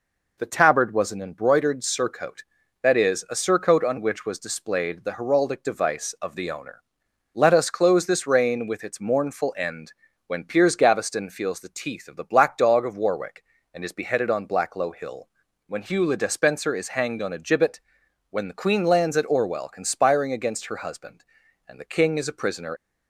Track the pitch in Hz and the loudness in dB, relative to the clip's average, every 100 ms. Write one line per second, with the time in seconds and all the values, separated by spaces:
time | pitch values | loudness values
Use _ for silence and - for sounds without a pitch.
0 | _ _ _ _ 120 - 165 135 120 107 | _ _ _ _ -10 4 6 6 2 0
1 | 101 104 92 92 117 147 147 135 - - | -2 -4 -12 -2 2 2 2 -4 -6 -2
2 | 123 - - - - _ _ _ 127 123 | -4 -4 -14 -14 -20 _ _ _ 2 4
3 | 98 92 - 120 - 185 - 165 123 127 | 4 2 -6 -6 0 2 4 4 2 0
4 | 107 104 107 95 110 - - 92 85 85 | -2 -2 -8 -8 -10 -10 -2 -2 -2 -6
5 | 101 95 120 143 135 131 - 113 85 76 | -8 -8 0 2 2 -2 -6 -2 -2 -2
6 | - - 87 78 87 76 65 - _ _ | -10 -8 -10 -6 -8 -8 -12 -20 _ _
7 | _ _ _ 113 156 170 - - 180 180 | _ _ _ 2 4 4 2 2 4 4
8 | 175 180 139 127 123 120 110 107 107 - | 2 -4 2 2 2 -2 -4 -8 -8 -8
9 | 104 131 143 - 139 101 87 82 78 _ | -2 0 -2 -4 -6 -4 -6 -8 -18 _
10 | _ _ _ 87 85 165 175 - 123 107 | _ _ _ -8 -2 4 4 6 4 4
11 | - 110 95 - 98 87 92 - 147 110 | -2 -8 -8 -4 -4 -4 -12 -12 -10 -12
12 | - 73 - 120 147 - 120 120 123 101 | -14 -14 2 4 4 4 4 4 0 -2
13 | 104 85 50 - _ _ _ 87 87 - | -2 -2 -6 -14 _ _ _ -12 -10 -10
14 | 90 120 120 107 95 95 85 95 87 - | -4 -2 0 -2 0 -2 -2 -4 -8 -6
15 | 76 64 - _ _ _ _ 104 101 190 | -12 -12 -18 _ _ _ _ -10 -4 -2
16 | 170 120 104 - 151 147 156 104 - 131 | 0 0 -2 2 2 2 -4 -4 -4 -4
17 | 120 113 98 85 80 160 156 - _ _ | -4 -4 -6 -8 -2 2 2 -2 _ _
18 | _ _ _ 104 98 - 190 208 170 175 | _ _ _ -6 -6 -4 -2 0 4 2
19 | 170 151 - 139 104 78 67 - 95 - | 2 0 2 0 0 -4 -8 -10 -8 2
20 | 131 143 139 123 117 107 - 107 85 76 | 4 4 0 -4 -4 -6 -10 -10 -10 -12
21 | - _ _ _ _ _ - 64 - - | -18 _ _ _ _ _ -20 -18 -8 0
22 | 160 156 147 - 107 87 85 80 _ _ | 2 2 -6 -4 -4 -4 -10 -12 _ _